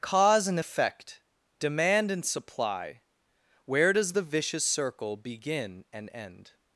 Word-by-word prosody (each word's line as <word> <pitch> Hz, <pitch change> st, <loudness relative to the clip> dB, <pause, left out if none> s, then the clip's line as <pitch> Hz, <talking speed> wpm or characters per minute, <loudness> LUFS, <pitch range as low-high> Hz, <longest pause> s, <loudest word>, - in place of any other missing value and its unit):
Cause 200 Hz, +2 st, +5 dB
and 180 Hz, -4 st, -1 dB
effect, 160 Hz, -, -3 dB, 0.4 s
demand 175 Hz, +8 st, +2 dB
and 180 Hz, -4 st, -4 dB
supply, -, -, -4 dB, 0.6 s
where 160 Hz, +8 st, +4 dB
does 200 Hz, -3 st, +1 dB
the 205 Hz, 0 st, +1 dB
vicious 155 Hz, 0 st, -2 dB
circle 125 Hz, -7 st, -1 dB
begin 110 Hz, -3 st, -8 dB
and 105 Hz, -1 st, -13 dB
end? 105 Hz, -6 st, -16 dB
155 Hz, 125 wpm, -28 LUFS, 120-190 Hz, 0.6 s, Cause